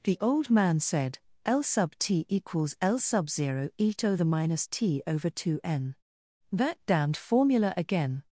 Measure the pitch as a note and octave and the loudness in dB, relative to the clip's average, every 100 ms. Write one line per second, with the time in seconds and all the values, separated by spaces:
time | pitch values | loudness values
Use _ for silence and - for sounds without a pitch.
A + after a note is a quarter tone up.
0 | - F3+ A3 D4+ C4+ A3 F#3+ D#3+ - D#3 | -2 0 0 0 4 4 4 2 0 -2
1 | C3 - - - - C4+ C#4+ - E3+ - | -2 -8 -20 -8 -2 -2 0 -2 -2 -4
2 | - F3+ - G3 - E3 D3+ - F#3 B3 | -2 0 0 -4 -2 -2 -2 -2 -2 0
3 | - A3 D3+ - C#3+ C3+ C#3 - G#3+ G#3 | 0 -2 -2 -4 -2 -2 -6 -2 -2 0
4 | G#3+ F#3 E3 D#3+ D#3+ D#3+ - - G#3+ C#3 | -2 2 2 2 0 -2 -4 -2 -2 -2
5 | - D#3 E3+ - F3 D3+ - D3 C3 - | -2 -2 -4 -4 -4 -4 -2 -4 -4 -10
6 | _ _ _ _ _ F#3+ C4+ - - E3+ | _ _ _ _ _ -2 -2 -4 0 2
7 | D3 D3+ - A#3+ C#4 B3 G3+ F3+ E3 F#3 | 2 -2 0 2 4 4 2 -2 -2 0
8 | C#3 C3 - _ | 0 -4 -10 _